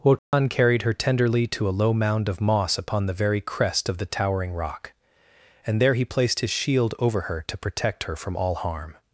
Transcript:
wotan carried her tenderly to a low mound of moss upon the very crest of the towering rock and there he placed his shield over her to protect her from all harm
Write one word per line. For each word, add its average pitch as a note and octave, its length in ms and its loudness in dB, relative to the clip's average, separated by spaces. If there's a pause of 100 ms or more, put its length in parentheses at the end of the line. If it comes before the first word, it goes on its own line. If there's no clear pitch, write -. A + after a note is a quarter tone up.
wotan C#3 460 4
carried A#2+ 320 4
her A2+ 120 0
tenderly A#2+ 540 2
to G#2 220 -2
a F#2 80 -2
low A2 160 4
mound G#2+ 340 0
of F#2+ 140 -4
moss G#2 380 2
upon G2+ 260 -2
the F#2+ 80 -2
very G#2 260 0
crest - 480 -2
of F#2 120 -4
the G2+ 80 -4
towering F#2+ 460 -2
rock E2 400 -8 (720)
and A2 160 2
there C3 120 4
he A#2+ 120 0
placed - 340 0
his A2+ 100 -2
shield B2 480 0
over A2 240 2
her E2 260 -6
to - 100 -8
protect - 460 -4
her D#2+ 120 -6
from F#2 200 -6
all F#2 180 0
harm D#2+ 420 -6 (180)